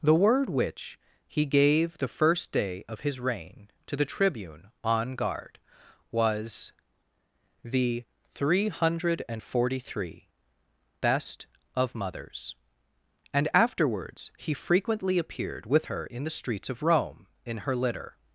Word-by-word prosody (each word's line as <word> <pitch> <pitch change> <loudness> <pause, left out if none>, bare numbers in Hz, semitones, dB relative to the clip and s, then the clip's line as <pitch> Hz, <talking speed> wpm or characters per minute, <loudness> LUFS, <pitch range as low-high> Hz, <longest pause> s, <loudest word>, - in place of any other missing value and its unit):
The 155 +1 +7
word 230 +10 +5
which - - -2 0.3
he 150 -1 +1
gave 150 +4 +4
the 135 - -1
first 160 +7 +2
day 95 -1 -1
of 110 -1 -9
his 145 -3 -2
reign 105 -5 -5 0.2
to 145 - -4
the 145 - +3
tribune 105 - -2
on 115 +3 0
guard, - - -4 0.5
was, 110 -1 +1 0.9
"The 120 -1 0 0.3
(three 180 +9 +2
hundred 170 -1 +1 0.2
forty 125 +4 0
three) 95 -8 -7 0.7
Best - - +1 0.3
of 130 -1 +1
Mothers," 100 -5 -5 0.8
and 145 +2 +3
afterwards 150 - +2
he 155 - -3
frequently 185 - +1
appeared 165 -7 -3
with 150 +8 +4
her - - -4
in 125 +5 -7
the 160 - +2
streets 115 -6 0
of 130 +2 -5
Rome 165 -1 +2 0.2
in 115 -2 -6
her 130 -3 0
litter. 125 -2 -3
130 Hz, 130 wpm, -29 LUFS, 115-165 Hz, 0.9 s, The